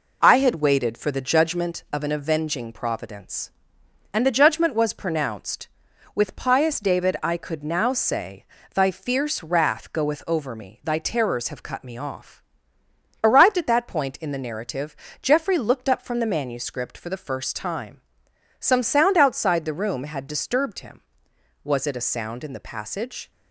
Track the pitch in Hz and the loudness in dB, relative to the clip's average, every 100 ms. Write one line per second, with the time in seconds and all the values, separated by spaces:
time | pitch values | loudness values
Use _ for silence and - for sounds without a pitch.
0 | _ _ 170 254 269 160 147 139 120 117 | _ _ 6 8 4 2 2 4 2 -2
1 | 151 135 127 160 165 175 175 165 - 151 | -4 -2 2 2 2 0 -4 -6 -6 -4
2 | 147 151 143 156 156 139 117 - 120 113 | -2 -2 0 0 0 -4 -8 -6 -4 -4
3 | 110 104 101 - - _ _ _ _ _ | -8 -12 -12 -12 -12 _ _ _ _ _
4 | _ 214 254 262 294 302 330 220 226 - | _ 0 0 6 4 4 0 2 0 -2
5 | 190 160 131 107 - - - _ _ _ | -2 0 -2 -4 -10 -12 -14 _ _ _
6 | - - 208 - 254 262 311 - 202 180 | -8 -2 -2 0 2 4 2 0 0 2
7 | 185 185 170 170 - 160 151 170 233 262 | 2 -2 -4 -4 -4 -6 -2 0 0 -2
8 | - 117 90 98 _ - - - 190 - | -2 -4 -6 -12 _ -20 -6 0 0 0
9 | - 254 294 - 156 170 147 107 - 160 | -4 -2 -2 -6 0 2 2 -2 -6 -2
10 | 151 147 - 165 139 110 98 107 - 156 | -2 -2 -2 -2 -2 -10 -12 -10 -4 -4
11 | - 233 214 123 - 147 - 147 127 117 | -2 0 0 0 -4 -10 -8 -10 -8 -8
12 | 143 104 - - _ _ _ _ _ _ | -8 -10 -16 -20 _ _ _ _ _ _
13 | _ _ 220 262 381 370 - 233 - 165 | _ _ 6 8 8 6 0 0 0 -4
14 | 139 - 151 139 123 110 120 135 151 - | -4 -4 -6 -4 -4 -6 -6 -6 -6 -10
15 | - - - 320 - 349 214 269 - 220 | -20 -10 2 2 4 0 0 0 0 -2
16 | - 240 220 165 127 120 - - 123 - | -2 -2 0 0 -2 -6 -8 -6 -8 -8
17 | 170 190 - 131 - - 185 160 107 - | -10 -8 -6 -6 -4 -6 -6 -6 -8 -16
18 | _ _ _ _ _ _ - 262 240 285 | _ _ _ _ _ _ 0 0 2 4
19 | 339 359 285 - 202 175 156 151 208 135 | 4 6 4 4 0 0 -2 -4 -4 -4
20 | 147 147 139 151 - 247 277 - 107 - | -4 -8 -6 -8 -2 -2 -2 -6 -16 -20
21 | _ _ _ _ _ _ 143 139 147 127 | _ _ _ _ _ _ -2 0 0 -4
22 | - 117 110 120 143 120 - 117 107 190 | -4 -4 -6 -8 -8 -10 -10 -10 -8 -8
23 | 254 - - _ _ | -8 -10 -16 _ _